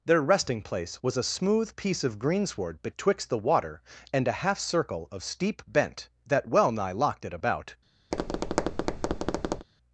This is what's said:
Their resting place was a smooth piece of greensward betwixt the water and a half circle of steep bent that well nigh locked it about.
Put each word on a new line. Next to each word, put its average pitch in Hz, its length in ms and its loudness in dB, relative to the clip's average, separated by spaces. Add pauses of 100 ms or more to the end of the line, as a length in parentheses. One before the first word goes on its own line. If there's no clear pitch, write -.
Their 160 200 6
resting 135 400 2
place 87 400 -4
was 127 140 2
a - 160 0
smooth 214 420 0
piece 185 300 -2
of 110 120 -2
greensward 113 640 -2
betwixt - 460 0
the 123 100 0
water 104 440 0 (320)
and 131 160 2
a 104 100 -2
half 190 180 0
circle 110 540 -2
of 95 120 -10
steep - 440 -4
bent - 400 0 (180)
that 135 220 2
well 156 240 4
nigh 95 220 -2
locked 117 320 -2
it 90 80 -8
about. 85 420 -2 (2250)